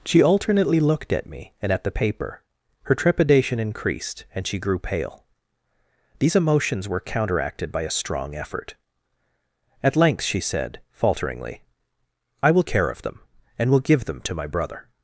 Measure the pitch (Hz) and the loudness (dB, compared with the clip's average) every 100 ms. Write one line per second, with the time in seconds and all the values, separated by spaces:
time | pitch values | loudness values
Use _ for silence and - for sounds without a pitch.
0 | - 165 151 196 - 202 185 160 151 156 | 6 6 6 4 4 2 2 2 2 0
1 | - 80 - 69 - _ 98 92 98 - | -2 -4 -4 -16 -16 _ -2 -2 -2 -2
2 | 110 - 57 - _ _ _ _ - - | -2 -2 -10 -10 _ _ _ _ 0 2
3 | 170 175 151 139 127 117 110 104 104 67 | 2 2 6 6 4 -2 -4 -4 -4 -4
4 | - - - 95 87 98 101 92 - 92 | -8 -14 -10 -8 -6 -4 -2 -2 -2 -4
5 | 60 - _ _ _ _ _ _ _ _ | -4 -10 _ _ _ _ _ _ _ _
6 | _ _ 135 196 160 151 - 104 98 92 | _ _ 2 4 4 2 0 -6 -4 -6
7 | - 120 104 87 69 - 80 82 80 - | -4 -4 0 -2 -2 -6 -6 -6 -4 -6
8 | - 71 69 76 71 - - - _ _ | -4 -6 -6 -8 -8 -10 -10 -20 _ _
9 | _ _ _ _ _ _ _ _ 135 147 | _ _ _ _ _ _ _ _ 0 4
10 | 165 110 - 98 - 85 60 - _ _ | 2 2 -4 -4 -4 -4 -6 -10 _ _
11 | 110 - 71 62 58 - _ _ _ _ | 0 0 -4 -8 -12 -14 _ _ _ _
12 | _ _ _ _ 143 180 - 107 78 - | _ _ _ _ 2 2 2 0 0 -4
13 | - - _ _ _ - 120 135 131 147 | -10 -10 _ _ _ -4 2 2 4 2
14 | - 71 - 82 76 85 76 - - _ | 2 -8 -6 -6 -4 -4 -4 -8 -18 _